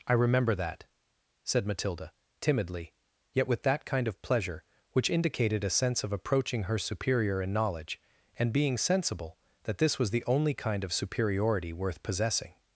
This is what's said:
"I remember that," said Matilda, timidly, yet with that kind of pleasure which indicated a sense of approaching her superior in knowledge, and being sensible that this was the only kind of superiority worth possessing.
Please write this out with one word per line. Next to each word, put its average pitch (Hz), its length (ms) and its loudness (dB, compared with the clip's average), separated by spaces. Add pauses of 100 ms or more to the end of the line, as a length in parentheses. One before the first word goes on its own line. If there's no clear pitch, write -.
"I 123 60 4
remember 120 420 4
that," 85 300 -6 (580)
said 107 240 0
Matilda, 92 440 -4 (280)
timidly, 90 540 -2 (400)
yet 127 140 2
with 120 160 0
that 135 220 0
kind 131 220 -2
of 107 140 -6
pleasure 92 420 -2 (300)
which 127 160 2
indicated 120 540 0
a 98 60 0
sense 123 340 0
of 98 80 -4
approaching 113 520 0
her 104 140 -2
superior 101 640 0
in 95 120 -2
knowledge, 98 480 -2 (360)
and 120 140 2
being 135 260 2
sensible 104 600 -2 (260)
that 104 140 -4
this - 220 2
was 107 120 2
the 117 140 0
only 147 280 2
kind 104 300 -2
of 92 80 -6
superiority 101 800 0
worth 87 320 -4
possessing. 104 520 -2 (200)